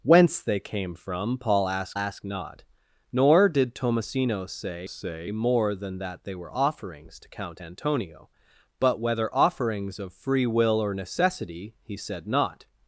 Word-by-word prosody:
Whence 175 Hz, +1 st, +8 dB
they 100 Hz, -, 0 dB
came 95 Hz, -4 st, -5 dB
from, 95 Hz, +8 st, -3 dB
Paul 100 Hz, -6 st, +2 dB
asked 95 Hz, +1 st, -3 dB
asked 100 Hz, 0 st, -4 dB
not; 95 Hz, -3 st, -8 dB, 0.5 s
nor 150 Hz, +10 st, +8 dB
did 135 Hz, -8 st, +1 dB
Tommasino 115 Hz, -4 st, -1 dB
say 90 Hz, 0 st, -7 dB
say 85 Hz, +3 st, -7 dB
more 110 Hz, -1 st, +2 dB
than 95 Hz, -1 st, -7 dB
that 90 Hz, -2 st, -8 dB
they 100 Hz, -, -7 dB
were 90 Hz, -1 st, -11 dB
offerings 105 Hz, -, -3 dB
to -, -, -22 dB
Count -, -, -9 dB
Antonio 90 Hz, -, -4 dB, 0.5 s
but 130 Hz, -3 st, +4 dB
whether 115 Hz, -1 st, -1 dB
offerings 110 Hz, -, +1 dB
of 95 Hz, -3 st, -8 dB
free 135 Hz, +2 st, 0 dB
will 115 Hz, -1 st, +3 dB
or 105 Hz, -2 st, 0 dB
necessity, 95 Hz, -, -2 dB
he 105 Hz, -3 st, -8 dB
said 100 Hz, -, -8 dB
not. -, -, 0 dB
105 Hz, 155 wpm, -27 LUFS, 95-125 Hz, 0.5 s, Whence